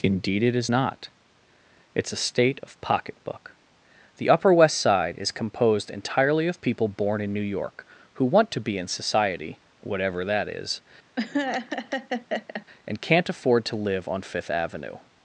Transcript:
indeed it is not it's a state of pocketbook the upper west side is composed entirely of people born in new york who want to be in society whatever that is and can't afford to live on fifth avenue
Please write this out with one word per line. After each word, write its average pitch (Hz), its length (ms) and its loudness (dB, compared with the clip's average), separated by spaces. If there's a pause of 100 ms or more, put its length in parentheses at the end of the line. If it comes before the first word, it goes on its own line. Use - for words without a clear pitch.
indeed 98 400 2
it 120 120 2
is 117 160 0
not 120 400 0 (840)
it's - 180 -2
a 104 40 -8
state 123 460 0
of - 180 -20
pocketbook - 760 -6 (600)
the - 120 0
upper 170 240 6
west 165 280 6
side 90 360 2
is 101 140 -6
composed 110 600 0
entirely 147 560 0
of 175 140 -6
people 113 280 0
born 104 320 -2
in 101 120 -4
new 104 80 -2
york 98 440 -6 (280)
who 135 120 0
want 190 260 4
to 127 100 -4
be 107 160 -4
in 90 100 -4
society 87 680 -2 (240)
whatever 95 440 -2
that 98 240 0
is - 320 -8 (2000)
and - 140 -8
can't 175 280 2
afford 120 360 2
to - 100 -6
live 98 320 -2
on 92 140 -4
fifth - 280 -8
avenue 78 480 -6 (260)